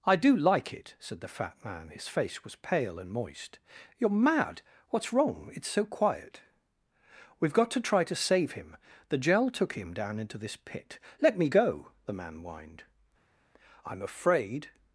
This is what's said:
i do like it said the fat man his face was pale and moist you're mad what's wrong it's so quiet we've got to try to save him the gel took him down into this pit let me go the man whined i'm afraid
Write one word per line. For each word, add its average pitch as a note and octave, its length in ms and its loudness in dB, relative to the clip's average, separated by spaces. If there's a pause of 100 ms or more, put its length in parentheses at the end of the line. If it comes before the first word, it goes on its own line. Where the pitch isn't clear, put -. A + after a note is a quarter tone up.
i F#3+ 120 6
do B3 200 6
like F3+ 380 2
it - 260 -16
said - 220 -10
the - 60 -12
fat - 360 -8
man E2 260 -10
his F2+ 180 -14
face - 360 -4
was - 120 -16
pale A2+ 420 -2
and F2+ 140 -10
moist G2+ 480 -8 (400)
you're A3 100 4
mad B3 540 2 (260)
what's - 240 -2
wrong B3 400 0
it's - 140 -12
so G#3 180 0
quiet - 560 -2 (960)
we've D#3+ 140 0
got A3+ 180 4
to - 80 -2
try G3+ 260 2
to - 100 -4
save - 380 2
him - 240 -12 (320)
the C#3+ 100 0
gel G3 320 4
took - 220 -2
him F2 200 -8
down G#2 240 -4
into A2 220 -8
this G#2 180 -8
pit - 400 -14 (220)
let C4+ 180 4
me E3 120 2
go G3 440 4 (140)
the - 80 -6
man E2 300 -10
whined D#2+ 420 -14 (1000)
i'm F#2+ 160 -8
afraid C3 680 0 (260)